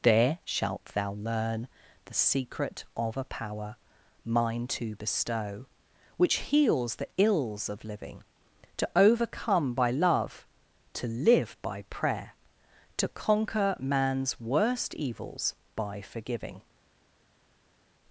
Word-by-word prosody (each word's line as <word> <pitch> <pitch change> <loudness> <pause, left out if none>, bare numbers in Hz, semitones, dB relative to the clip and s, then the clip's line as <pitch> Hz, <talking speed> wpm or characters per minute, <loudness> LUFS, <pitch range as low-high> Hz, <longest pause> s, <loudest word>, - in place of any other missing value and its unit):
"There 120 +8 +6
shalt - - -2
thou 100 -1 -2
learn 115 +2 -3 0.4
the - - -13
secret 130 -2 +1
of 115 +1 -2
a 135 - -1
power, 105 -3 -7 0.5
Mine 115 0 +1
to 110 -4 -3
bestow, 105 +1 -2 0.5
which 360 - +5
heals 190 - +3
the - - -6
ills 140 - +2
of 105 +1 -8
living; 105 -1 -10 0.5
To - - 0
overcome 200 - +4
by 125 -1 +3
love, 170 +6 +1 0.5
to - - -4
live 125 - +4
by - - -6
prayer, - - -3 0.6
To - - +3
conquer 215 -2 +1
man's 135 0 0
worst 155 - +1
evils 130 -6 -3 0.2
by 105 -2 -4
forgiving." 115 +3 -7
120 Hz, 110 wpm, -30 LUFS, 110-155 Hz, 0.6 s, There